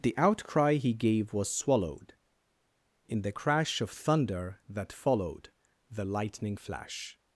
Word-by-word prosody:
The 120 - +1
outcry 155 -5 +5
he 135 -5 +2
gave 110 -1 +2
was 100 -1 -1
swallowed - - +1 0.9
in 110 -2 -2
the 100 0 -3
crash 150 +9 +1
of - - -1
thunder 100 - 0
that 100 -1 -7
followed - - -1 0.4
the 105 -3 -5
lightning 105 +1 -3
flash. 100 - -9
110 Hz, 130 wpm, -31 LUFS, 100-145 Hz, 0.9 s, outcry